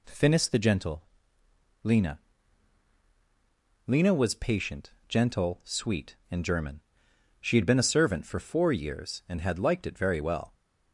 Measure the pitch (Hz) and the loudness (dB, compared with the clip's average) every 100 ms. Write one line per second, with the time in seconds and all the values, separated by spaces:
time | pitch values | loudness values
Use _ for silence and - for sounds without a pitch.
0 | - - 147 160 - 120 110 95 85 76 | -20 2 4 4 2 2 4 2 -2 -8
1 | _ _ _ _ _ _ _ _ 107 113 | _ _ _ _ _ _ _ _ 2 2
2 | 85 71 _ _ _ _ _ _ _ _ | 2 -4 _ _ _ _ _ _ _ _
3 | _ _ _ _ _ _ _ _ - 135 | _ _ _ _ _ _ _ _ 0 2
4 | 190 170 117 - - 104 - 71 - _ | 4 4 0 0 -2 -2 -2 -10 -14 _
5 | _ 113 120 104 87 90 - - 117 87 | _ 0 0 0 -2 -4 -8 -6 -4 -4
6 | - _ _ 90 87 85 73 73 _ _ | -6 _ _ -6 -2 -2 -2 -10 _ _
7 | _ _ _ _ - 117 101 127 120 151 | _ _ _ _ 0 2 4 2 2 2
8 | 160 - - 98 - 156 175 107 73 69 | 2 -2 -6 -10 -4 0 0 0 -4 -8
9 | - - - 82 90 87 123 180 78 - | -12 -14 -8 -4 -4 -2 -2 -2 -6 -4
10 | 95 82 78 78 - _ _ _ _ | -2 0 -2 -4 -8 _ _ _ _